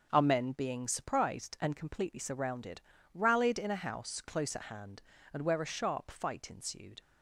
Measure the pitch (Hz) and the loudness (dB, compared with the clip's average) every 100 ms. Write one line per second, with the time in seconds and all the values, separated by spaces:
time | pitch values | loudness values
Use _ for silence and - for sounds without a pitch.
0 | _ 147 143 131 127 135 131 123 123 - | _ 8 8 6 4 -2 -2 -2 -2 -4
1 | - 269 175 - - - 151 147 156 - | 0 2 2 0 -10 -2 -2 -2 -6 -4
2 | 190 139 - 131 131 123 110 82 _ - | -4 -4 -6 -2 -2 -4 -8 -12 _ -20
3 | _ 170 220 233 240 220 208 196 165 113 | _ 0 4 6 4 2 -2 -2 -4 -6
4 | - - - 160 147 - - 107 101 98 | -8 -10 -4 -2 -2 -4 -8 -12 -12 -14
5 | - - - 147 151 160 156 - 214 151 | -20 -20 -10 -2 0 2 0 -2 -2 -2
6 | - - 160 117 - 95 - - 95 101 | -6 -6 -6 -4 -12 -10 -10 -10 -14 -18
7 | _ _ | _ _